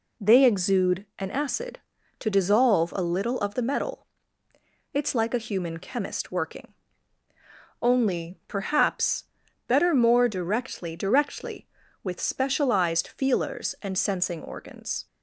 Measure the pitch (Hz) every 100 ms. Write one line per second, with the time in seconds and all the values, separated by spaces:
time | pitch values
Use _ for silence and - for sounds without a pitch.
0 | _ _ 202 247 262 196 185 190 185 180
1 | - - 196 269 294 - - - _ _
2 | _ _ 220 196 180 208 254 180 170 -
3 | 175 180 208 262 202 208 233 277 - -
4 | _ _ _ _ _ _ _ _ _ 285
5 | 285 247 226 240 - 196 170 165 - 240
6 | 180 - - 175 160 - - _ _ _
7 | _ _ _ _ - - - _ 247 254
8 | 220 175 165 180 _ 196 208 302 240 -
9 | - - - _ _ _ - 262 349 285
10 | 233 240 247 196 175 220 247 - 170 165
11 | 196 262 277 - - - _ _ _ _
12 | 196 180 - - 269 - 277 202 170 165
13 | - - 262 226 156 - - - 196 185
14 | - 190 - 170 - - - - - -
15 | - _